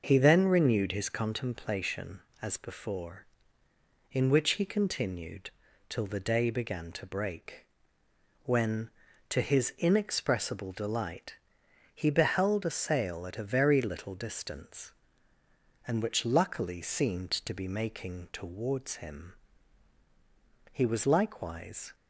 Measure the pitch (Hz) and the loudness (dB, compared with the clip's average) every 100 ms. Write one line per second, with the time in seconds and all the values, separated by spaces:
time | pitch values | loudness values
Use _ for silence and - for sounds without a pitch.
0 | - 135 139 175 190 180 147 107 98 101 | 4 8 8 8 6 6 6 4 2 -2
1 | - - 110 110 127 117 - 98 87 - | -4 -2 -2 -2 -4 -6 -4 -4 -4 -6
2 | 90 95 _ _ 107 - - - - 95 | -10 -14 _ _ -8 -6 -10 -10 -6 -6
3 | 85 - - _ _ _ _ _ _ _ | -6 -12 -20 _ _ _ _ _ _ _
4 | _ 131 131 147 151 - 196 208 196 - | _ 0 4 4 4 -2 -2 0 0 0
5 | 101 90 82 92 - _ _ _ _ - | -4 -4 -8 -12 -16 _ _ _ _ -4
6 | 101 101 98 117 120 117 117 90 85 - | -2 -4 0 2 2 0 -4 -6 -6 -12
7 | 92 98 104 82 - - _ _ _ _ | -8 -4 -4 -6 -14 -20 _ _ _ _
8 | _ _ _ _ - 120 110 110 113 _ | _ _ _ _ 0 2 2 -2 -6 _
9 | _ _ _ 131 - 139 123 - 170 208 | _ _ _ -2 2 2 2 0 4 4
10 | 208 - - 117 - 107 95 92 104 113 | 2 -4 0 0 0 -6 -8 -6 -4 -2
11 | 92 82 - - _ _ _ _ _ - | -4 -8 -14 -20 _ _ _ _ _ -2
12 | 151 143 151 - 196 208 170 - - 147 | 2 4 2 2 2 2 -2 -4 0 0
13 | 95 85 90 - 101 127 143 143 113 85 | 0 -4 -8 -8 0 4 6 6 2 -6
14 | - 95 113 - - 73 - - - _ | -8 -8 -8 -8 -8 -10 -12 -18 -18 _
15 | _ _ _ _ _ _ _ _ - 113 | _ _ _ _ _ _ _ _ -4 -2
16 | 117 - 117 139 185 - 90 87 - - | 0 -2 2 2 2 -2 -6 -6 -8 -2
17 | 135 90 90 - - 92 92 101 113 - | 0 -2 -4 -6 -6 -6 -4 -4 -4 -6
18 | 95 90 87 - 87 92 123 135 - - | -10 -10 -12 -12 -10 -6 -4 -4 -4 -12
19 | 82 73 85 - _ _ _ _ _ _ | -10 -12 -16 -20 _ _ _ _ _ _
20 | _ _ _ _ _ _ - - 120 113 | _ _ _ _ _ _ -16 0 0 2
21 | 135 160 214 - 85 82 90 95 - - | 4 4 2 -4 -10 -8 -12 -14 -16 -18